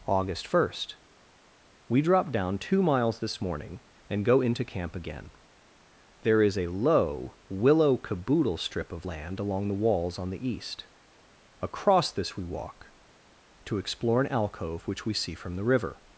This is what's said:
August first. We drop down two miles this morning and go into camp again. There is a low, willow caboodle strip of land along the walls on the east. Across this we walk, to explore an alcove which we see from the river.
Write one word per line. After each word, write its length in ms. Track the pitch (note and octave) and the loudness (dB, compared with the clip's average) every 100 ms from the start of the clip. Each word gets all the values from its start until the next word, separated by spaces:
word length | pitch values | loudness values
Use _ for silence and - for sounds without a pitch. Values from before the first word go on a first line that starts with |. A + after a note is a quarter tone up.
| - | 2
August 400 | G2 F#2+ F2 - | 0 0 -6 0
first. 480 | F3+ A2+ - - - _ _ _ _ _ _ _ _ _ | 0 0 -4 -10 -12 _ _ _ _ _ _ _ _ _
We 140 | A#2+ | 0
drop 300 | D#3+ F#3 F3 | 4 2 2
down 260 | A#2+ F#2 G2 | -2 0 -2
two 240 | - G3 | 0 2
miles 380 | F3 C3 A#2 G#2+ | 4 4 2 0
this 220 | A2 - | -6 -4
morning 400 | F#2+ D2+ D2+ D#2+ _ _ - | -4 -4 -8 -14 _ _ -6
and 160 | G2+ G#2 | -2 4
go 160 | C3 | 4
into 220 | B2 A#2+ | 4 0
camp 320 | A#2+ G2 F2 F2+ | -4 -4 -6 -6
again. 340 | D#2 D2 D#2 - _ _ _ _ _ _ _ _ | -10 -12 -14 -20 _ _ _ _ _ _ _ _
There 200 | A#2 A2 | 2 6
is 160 | G#2 G2 | 4 2
a 100 | F2 | -2
low, 680 | F#2 C3 D3+ E2+ C#2 B1+ - - | 0 4 4 2 -2 -8 -12 -10
willow 500 | F#2+ A#2+ D#3+ D3+ B2+ | 2 6 6 6 2
caboodle 600 | - F#2+ F2+ D#3 B2+ E2 | -2 -6 0 0 2 -2
strip 340 | - - D#2 | -4 -6 -6
of 160 | E2+ | -8
land 340 | F2+ D#2+ D#2+ F#2+ | -8 -8 -8 -6
along 300 | G2+ G2 G2+ | -4 -2 -2
the 60 | |
walls 440 | G2 A2+ F#2+ F2 F2+ | 0 2 2 0 -4
on 120 | F#2 | -6
the 180 | F#2+ B2+ | -4 -4
east. 380 | G#2 - - - _ _ _ _ _ _ _ | -6 -8 -14 -16 _ _ _ _ _ _ _
Across 500 | - - - F#3+ - | -8 0 4 4 4
this 240 | - F#2 - | -4 -6 -6
we 80 | |
walk, 480 | F2 E2 - - - - - _ _ _ _ _ | -8 -8 -10 -14 -20 -20 -20 _ _ _ _ _
to 140 | - G#2 | -4 -4
explore 420 | - - A#2 A#2+ | -4 -4 2 2
an 100 | C3+ | 2
alcove 560 | C3 G#2 - E2 E2+ - | 0 -2 -4 -6 -6 -6
which 180 | G2 | -6
we 80 | A2+ | -4
see 220 | G#2 - | -4 -6
from 200 | D#2+ F#2 | -8 -8
the 100 | F2+ | -4
river. 340 | G#2+ B2+ F2+ - - | 2 2 0 -10 -20